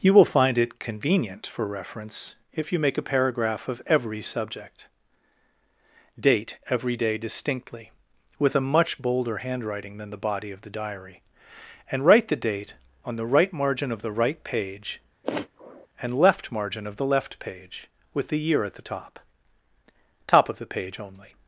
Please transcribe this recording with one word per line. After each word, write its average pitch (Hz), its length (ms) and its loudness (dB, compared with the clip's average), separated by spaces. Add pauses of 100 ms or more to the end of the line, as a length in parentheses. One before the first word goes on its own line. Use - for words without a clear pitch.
You 190 120 8
will 202 100 12
find 131 320 4
it 120 220 0
convenient 107 640 -2
for - 220 -6
reference 101 680 -6 (200)
if 156 180 -4
you 165 60 0
make 147 180 2
a 135 100 -4
paragraph 117 640 0
of 123 160 -6
every 113 380 0
subject. 107 640 -6 (1300)
Date 117 380 2 (140)
every 123 260 -2
day 110 220 0
distinctly, 113 760 -6 (460)
with 139 180 2
a 131 60 4
much 139 400 2
bolder 123 360 -2
handwriting 104 600 -6
than 104 120 -10
the 104 160 -8
body 101 260 -4
of 95 100 -14
the 107 80 -16
diary; 101 500 -8 (720)
and 135 140 0
write 226 220 8
the 147 80 2
date 104 400 -4 (280)
on 120 120 -6
the 113 100 -4
right 151 260 4
margin 139 400 -2
of 107 80 -4
the 110 120 -6
right 117 300 0
page, 101 600 -6 (1000)
and 123 160 -4
left 175 320 2
margin 104 380 -6
of 104 80 -8
the 139 100 -4
left 135 360 0
page, 92 480 -14 (240)
with 135 160 -2
the 151 100 -2
year 151 240 0
at 101 120 -6
the - 60 -16
top - 380 -10 (1080)
top 156 200 8
of 107 120 -8
the 113 80 -10
page 95 300 -6
only. 98 380 -16 (120)